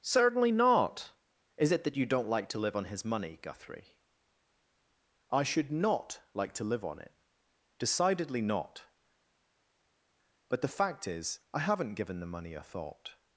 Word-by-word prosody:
"Certainly 245 -1 +5
not." 240 +2 +4 0.4
"Is 150 +1 +4
it 175 - +3
that 150 -2 -2
you 135 -2 +1
don't 125 -3 +1
like 115 -1 0
to 110 - -4
live 105 -1 -1
on 100 - -2
his 100 +1 -7
money, 105 -8 -4
Guthrie?" - - -14 1.3
"I 135 +2 +3
should 150 +1 0
NOT 205 +7 0
like 100 -1 -3
to 105 -2 -4
live 120 -3 -1
on - - -7
it - - -18 0.7
decidedly 175 -9 +2
not. 105 -1 -3 1.6
But - - -1
the - - -1
fact - - -1
is, 85 0 -4
I 145 - -1
haven't 170 - 0
given 90 -3 -5
the 85 0 -9
money 85 -1 -10
a 75 - -11
thought." - - -11
120 Hz, 155 wpm, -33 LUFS, -, 1.6 s, Certainly